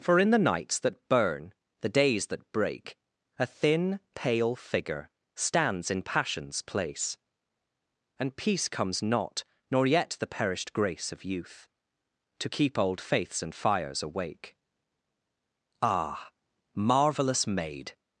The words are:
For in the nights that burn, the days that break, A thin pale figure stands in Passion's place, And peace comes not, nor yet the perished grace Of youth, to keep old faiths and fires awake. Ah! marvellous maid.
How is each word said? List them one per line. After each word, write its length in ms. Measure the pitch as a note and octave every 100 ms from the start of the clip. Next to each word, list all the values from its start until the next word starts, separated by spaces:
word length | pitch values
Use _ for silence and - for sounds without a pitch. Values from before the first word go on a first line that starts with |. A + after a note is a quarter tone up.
For 180 | - F3
in 120 | G3+
the 80 | A3+
nights 400 | D3+ F2 - -
that 280 | B2+ - _
burn, 440 | B2+ G2 C#2+ E2+ _ _ _
the 80 | G#2
days 380 | C#3 C#3 G#2+ -
that 240 | F2 _
break, 460 | A2 F#2+ B1+ - - _ _ _ -
A 80 |
thin 540 | B2+ - D3+ D#3+ F#3 G3 _
pale 400 | - C3+ A#2 A2+
figure 560 | B2 - F#2+ E2+ D2 D2 _ _
stands 560 | - - E3+ C#3+ F#2+ E2+
in 100 | F#2+
Passion's 640 | - D#3 - - C#2+ -
place, 540 | - G#2 E2 C#2+ - - _ _ _ _ _ _ _ _ _ _
And 160 | C3
peace 320 | - G#3+ F#3 -
comes 360 | - G2 F2+
not, 400 | G#2+ A#2 F#2 - - _ _
nor 160 | C3
yet 320 | C3 D#3+ - -
the 60 | -
perished 460 | - G#2+ F2+ -
grace 380 | - G2+ D#2+ -
Of 120 | -
youth, 440 | F#2 F2+ E2+ - - _ _ _ _ _ _ _
to 100 | -
keep 300 | - D3 A#2+
old 200 | G2 F#2
faiths 440 | - C3 F2 -
and 100 | E2+
fires 480 | - A2+ G2 D2 C#2
awake. 560 | D#2 E2+ E2+ - - _ _ _ _ _ _ _ _ _ _ _ _ _
Ah! 480 | A#2+ F#2+ D#2 D2 - _ _ _ _
marvellous 720 | - G#2+ C3 D3+ C#3+ C3+ C3
maid. 480 | - F#2+ D#2+ C#2+ C2 - _ _